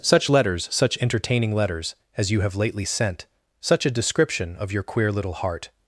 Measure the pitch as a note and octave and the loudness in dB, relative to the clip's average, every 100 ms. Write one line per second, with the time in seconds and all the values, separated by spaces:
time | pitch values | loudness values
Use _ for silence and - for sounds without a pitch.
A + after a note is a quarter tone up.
0 | - E3+ - C#3 G#2+ F2 - - B2+ - | 6 4 6 4 4 -2 -4 0 0 2
1 | B2 A#2 - B2 A2 G#2+ G2+ E2+ D#2+ - | 0 -2 0 0 2 0 0 -2 -8 -12
2 | _ - G2 G#2+ G2 F#2+ G#2+ G#2 F#2+ - | _ -4 0 2 0 0 -2 -2 -6 -2
3 | A2 E2+ - _ _ _ - E3+ D3 A#2+ | -2 -4 -16 _ _ _ 0 2 2 0
4 | - - D#3 - E2+ E2+ F#2+ G2+ - A#2 | 0 2 2 0 -6 -6 -4 -4 -2 0
5 | G#2+ G2+ F#2+ E2+ F#2 E2+ - _ | 2 0 -4 -4 -4 -4 -10 _